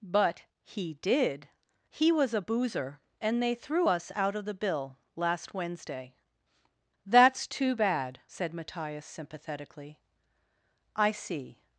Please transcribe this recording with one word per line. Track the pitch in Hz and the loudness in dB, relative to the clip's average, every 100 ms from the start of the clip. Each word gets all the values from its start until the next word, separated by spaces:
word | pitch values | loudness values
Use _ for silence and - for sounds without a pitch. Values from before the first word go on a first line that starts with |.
But | 185 196 185 - _ _ | 0 2 2 0 _ _
he | _ - 175 | _ -6 -6
did. | 147 185 285 208 143 - _ _ _ _ | -4 0 2 2 -2 -14 _ _ _ _
He | - 311 | 2 4
was | 320 262 | 4 2
a | 214 | 0
boozer, | 180 233 247 165 131 147 _ _ | 0 0 0 -2 -4 -8 _ _
and | 214 240 | -2 0
they | 240 240 | 0 -2
threw | - 320 330 | -2 2 2
us | 175 - | 2 -2
out | - 196 | -2 -2
of | 208 | -2
the | 202 | -6
bill | 196 208 151 135 131 _ | -4 -2 -2 -4 -12 _
last | - 170 175 - | -4 -2 -2 -6
Wednesday." | 190 175 175 - 131 131 _ _ _ _ _ _ _ _ _ 190 | -6 -6 -6 -8 -10 -12 _ _ _ _ _ _ _ _ _ 6
"That's | 240 254 262 - | 8 8 6 -12
too | - 262 | -2 0
bad," | 233 202 156 131 131 _ | 2 2 2 -2 -10 _
said | - 170 | -6 -6
Matthias | 165 165 175 151 151 | -6 -10 -8 -8 -8
sympathetically. | - - 147 151 - 147 143 - 143 151 _ _ _ _ _ _ _ _ _ | -12 -12 -12 -12 -10 -10 -10 -14 -16 -18 _ _ _ _ _ _ _ _ _
"I | - 214 | 0 0
see." | 214 - 160 127 - _ | 0 -6 -6 -6 -16 _